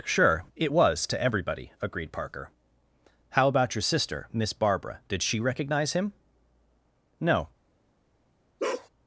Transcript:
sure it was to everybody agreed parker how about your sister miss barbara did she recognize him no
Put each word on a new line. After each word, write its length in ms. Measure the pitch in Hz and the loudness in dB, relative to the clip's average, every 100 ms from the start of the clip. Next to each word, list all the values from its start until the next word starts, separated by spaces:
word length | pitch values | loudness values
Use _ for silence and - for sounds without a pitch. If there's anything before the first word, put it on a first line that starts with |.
sure 400 | - - 143 80 - | -2 4 4 4 -4
it 180 | - 156 | -4 0
was 340 | 156 113 78 - | 4 4 4 -4
to 140 | - | 0
everybody 520 | 127 110 85 71 62 _ | 0 0 -2 -6 -10 _
agreed 320 | 101 92 80 | -8 -6 -8
parker 380 | - - 73 67 _ _ _ _ _ _ _ _ | -8 -8 -10 -14 _ _ _ _ _ _ _ _
how 180 | - 135 | 2 4
about 260 | 131 123 | 4 2
your 60 | 110 | 0
sister 480 | - 160 - 73 - | -2 -2 -2 -6 -6
miss 220 | 113 107 | -4 -4
barbara 480 | - 107 92 57 - _ | 0 2 2 -2 -14 _
did 140 | 92 | -4
she 180 | - 110 | -2 -2
recognize 540 | 120 143 139 147 151 | -2 -2 -2 -2 0
him 180 | 175 202 - _ _ _ _ _ _ _ _ _ _ | -2 -4 -8 _ _ _ _ _ _ _ _ _ _
no 300 | 170 110 73 _ _ _ _ _ _ _ _ _ _ _ - 523 - _ | 2 2 0 _ _ _ _ _ _ _ _ _ _ _ -4 -4 -10 _